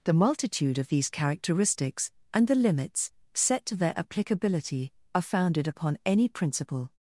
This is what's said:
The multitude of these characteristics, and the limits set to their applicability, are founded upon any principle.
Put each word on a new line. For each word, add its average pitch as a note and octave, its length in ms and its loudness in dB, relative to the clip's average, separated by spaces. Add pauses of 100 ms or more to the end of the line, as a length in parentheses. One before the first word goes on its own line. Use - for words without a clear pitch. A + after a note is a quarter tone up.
The F3 100 2
multitude E3 640 2
of C3+ 100 -6
these C#3+ 220 0
characteristics, D#3 1000 -2 (220)
and A3+ 160 4
the C4+ 80 4
limits F#3 560 0 (220)
set - 320 0
to A3 100 -6
their E3+ 220 2
applicability, F3 960 -2 (200)
are F3+ 60 2
founded E3+ 480 0
upon D3+ 380 -2
any G3+ 200 4
principle. C#3 640 -4 (180)